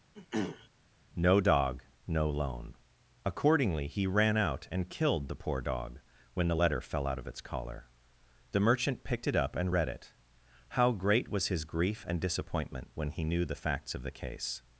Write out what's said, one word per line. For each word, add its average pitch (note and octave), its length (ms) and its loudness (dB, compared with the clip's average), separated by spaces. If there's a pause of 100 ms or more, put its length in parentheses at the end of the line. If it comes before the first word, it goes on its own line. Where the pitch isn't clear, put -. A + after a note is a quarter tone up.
(1160)
No F2+ 240 6
dog, C#2 420 4 (240)
no D#2 240 2
loan.' B1 440 -4 (520)
Accordingly G2 640 2
he G2 180 0
ran G#2+ 300 4
out E2 340 0
and F2+ 180 -2
killed F2 400 0
the D2 80 -6
poor C#2 240 -2
dog, B1 380 -4 (360)
when F2 140 2
the E2 80 4
letter D#2 260 4
fell C#2+ 260 -4
out C2+ 120 -2
of A#1+ 80 -10
its A#1+ 140 -10
collar. A#1 480 -8 (640)
The G2+ 80 2
merchant B2+ 440 2
picked - 220 -2
it B2+ 100 0
up C#2 200 0
and F2+ 180 0
read E2 160 2
it. - 240 -10 (580)
How B2+ 220 2
great G#2 380 2
was G2 180 -2
his E2 160 0
grief F2 420 0
and F2 140 0
disappointment D#2+ 760 -4
when D2+ 160 -2
he D#2+ 140 -4
knew E2+ 220 0
the C#2+ 160 -6
facts - 320 -4
of C2+ 80 -6
the C2 80 -4
case! - 520 -8 (180)